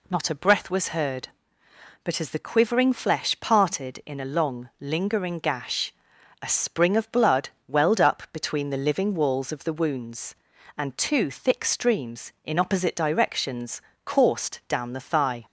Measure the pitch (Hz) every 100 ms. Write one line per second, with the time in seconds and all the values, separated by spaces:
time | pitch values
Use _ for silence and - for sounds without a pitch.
0 | _ 175 - 143 190 202 - 185 - 170
1 | 143 131 - _ _ _ _ - - _
2 | - - 160 156 - 226 233 247 262 247
3 | 202 151 - - - 220 185 - 131 -
4 | - 139 135 156 147 123 123 _ 143 160
5 | 196 214 180 170 156 127 - - - _
6 | _ _ - _ - - - - 175 208
7 | 214 240 208 135 - _ _ 147 160 -
8 | 151 - - 156 - 147 143 139 139 147
9 | 202 185 147 131 131 147 - 156 160 135
10 | 117 117 - - _ _ - - 143 -
11 | - 285 156 - - - - - 240 202
12 | 120 117 - _ - 156 185 190 170 -
13 | 151 180 - - - 123 120 - _ _
14 | - - 226 113 - - _ 135 120 127
15 | - 160 135 120 113